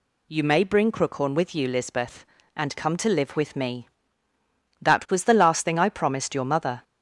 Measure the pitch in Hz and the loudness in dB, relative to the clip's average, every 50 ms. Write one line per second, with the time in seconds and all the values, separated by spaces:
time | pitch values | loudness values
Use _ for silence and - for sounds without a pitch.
0 | _ _ _ _ _ _ 156 156 147 147 147 165 202 190 208 208 214 226 - - | _ _ _ _ _ _ -4 -2 0 2 2 2 2 2 2 2 2 2 0 0
1 | 175 139 - - 143 139 139 156 185 - - 160 135 127 127 127 123 - - 127 | -2 -2 0 -2 -2 0 0 -2 -2 -2 -2 -4 -4 -2 -2 -4 -4 -4 -6 -6
2 | 120 120 - - - _ _ _ _ _ _ - 156 139 - - - 156 165 175 | -6 -6 -10 -20 -20 _ _ _ _ _ _ -6 -6 -6 -6 -4 -4 -4 -4 0
3 | - 226 196 151 139 - - 156 147 - - 143 131 123 123 123 117 _ _ _ | 0 0 0 0 -2 -2 -2 -4 -4 -4 -4 -6 -6 -6 -8 -10 -14 _ _ _
4 | _ _ _ _ _ _ _ _ _ _ _ _ _ _ _ _ - - 156 - | _ _ _ _ _ _ _ _ _ _ _ _ _ _ _ _ 2 2 2 2
5 | - - 190 180 - - 233 214 180 165 160 - - 170 165 165 175 214 _ - | 2 -2 -2 0 4 4 6 6 6 6 4 2 -2 -2 0 2 0 0 _ -2
6 | 165 143 135 135 - - - 139 127 131 147 165 - 135 123 120 _ _ _ _ | -2 -2 -2 -2 -6 -4 -4 -4 -2 -2 -2 -2 -2 -4 -8 -8 _ _ _ _